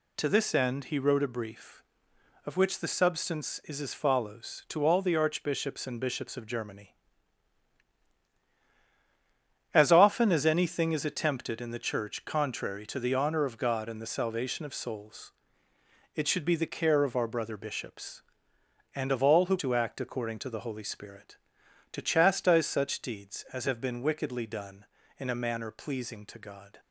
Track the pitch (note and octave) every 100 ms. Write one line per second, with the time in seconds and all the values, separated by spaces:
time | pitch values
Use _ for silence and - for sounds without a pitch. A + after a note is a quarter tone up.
0 | _ - D3 G3+ - D3 B2+ B2 - C#3+
1 | C3+ C#3+ C#3 B2+ A2 A2+ - - _ _
2 | _ _ _ _ - C#3+ F#3 - E3 -
3 | F3+ D#3+ - D#3 - - - C#3+ C#3+ -
4 | C#3+ C3 G#2+ A2 - - _ D#3 D3 F3+
5 | F3+ D#3+ D#3 - D3+ C#3 C#3 - - A#2+
6 | B2+ - B2 - A2 A#2+ G#2+ G2 G#2 _
7 | _ _ _ _ _ _ _ _ _ _
8 | _ _ _ _ _ _ _ _ _ _
9 | _ _ _ _ _ _ _ E3+ C#3+ E3+
10 | G3+ - A3+ E3 D3+ D#3+ F3+ - E3 D#3+
11 | D3+ - D#3 C3+ - A2+ A#2+ A#2 - C3+
12 | G#2 - - D#3 C#3+ - A2 G2 G#2+ C3+
13 | B2 C3 D3 D#3+ C#3 A2+ B2 A2+ A2 G#2+
14 | A2 - A#2 A2+ B2+ - D3+ - - G#2+
15 | G#2+ - - _ _ _ _ _ _ _
16 | _ - D3 F3 D3+ E3 D#3 - D#3+ D3
17 | C#3+ B2 A#2 A#2 A2 G#2+ G#2+ - - -
18 | - - _ _ _ _ _ _ _ C#3
19 | C3+ B2+ C#3 D#3+ F3+ F#3 C3 A#2+ A#2 -
20 | B2 C3+ A2+ A2 C3 A2 A#2 G#2+ G#2 -
21 | G2+ G2 - - _ _ _ _ _ -
22 | - E3 F3 F3+ F#3 E3 D3+ C#3+ C#3 -
23 | - G#2 G2+ - - B2+ B2 A#2 B2+ A#2+
24 | C3+ D3+ C#3 B2 A2 G#2 G2+ G2 - _
25 | _ _ B2+ A#2+ A#2+ A#2 A2+ - - C3
26 | B2 G#2 G#2 A2+ G#2 G2+ G2+ - _